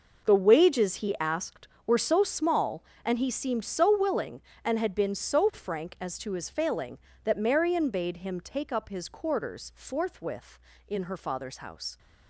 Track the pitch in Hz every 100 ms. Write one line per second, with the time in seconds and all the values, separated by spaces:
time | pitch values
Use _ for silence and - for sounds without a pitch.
0 | _ _ - 202 190 247 349 262 196 -
1 | 208 - 156 165 - - - _ - 233
2 | - 330 403 - 320 262 131 143 _ -
3 | - 240 262 - 262 240 - - 370 415
4 | 392 277 143 127 _ - 240 226 220 185
5 | 202 196 - 285 415 - - 160 170 -
6 | 185 - 214 185 - - 320 165 123 120
7 | _ - - - 220 294 339 349 294 190
8 | 175 175 190 180 - 277 302 233 - 196
9 | 170 - 320 269 127 90 - _ - 277
10 | 359 - 160 113 - - - - _ 208
11 | 175 185 160 131 131 - 117 82 - -
12 | _ _